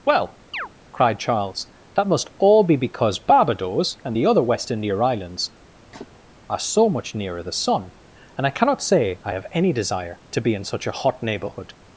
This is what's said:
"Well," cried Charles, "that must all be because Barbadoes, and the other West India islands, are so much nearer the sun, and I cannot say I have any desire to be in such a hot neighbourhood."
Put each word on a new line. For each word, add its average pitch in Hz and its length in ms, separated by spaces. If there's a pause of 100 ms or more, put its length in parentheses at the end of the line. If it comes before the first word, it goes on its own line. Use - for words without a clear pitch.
"Well," 208 360 (500)
cried 117 300
Charles, 101 480 (260)
"that 202 140
must 170 320
all 208 240
be 165 140
because 117 420
Barbadoes, 127 840
and 113 140
the 117 100
other 214 160
West 117 300
India 107 260
islands, 101 540 (1000)
are 104 100
so 220 300
much 127 260
nearer 90 260
the 87 120
sun, 127 380 (440)
and 135 100
I 135 40
cannot 262 320
say 110 420
I 101 80
have 92 220
any 175 200
desire 92 500 (100)
to - 80
be 117 160
in 98 80
such - 240
a 101 40
hot - 300
neighbourhood." 101 520 (220)